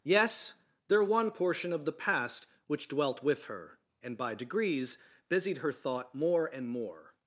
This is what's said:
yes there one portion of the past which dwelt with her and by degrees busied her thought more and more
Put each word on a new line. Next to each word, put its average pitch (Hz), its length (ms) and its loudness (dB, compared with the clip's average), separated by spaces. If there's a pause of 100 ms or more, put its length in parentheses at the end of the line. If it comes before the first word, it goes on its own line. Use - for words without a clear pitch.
yes 208 520 4 (320)
there 208 160 6
one 220 280 4
portion 175 420 -2
of 151 140 -4
the 156 60 0
past 143 540 -2 (200)
which - 240 -4
dwelt 139 340 -2
with 139 220 0
her 90 340 -12 (240)
and 123 140 -10
by 117 180 -4
degrees 131 640 -2 (300)
busied 180 300 0
her 147 140 -2
thought 127 420 -6
more 160 320 2
and 131 220 -8
more 104 460 -8 (120)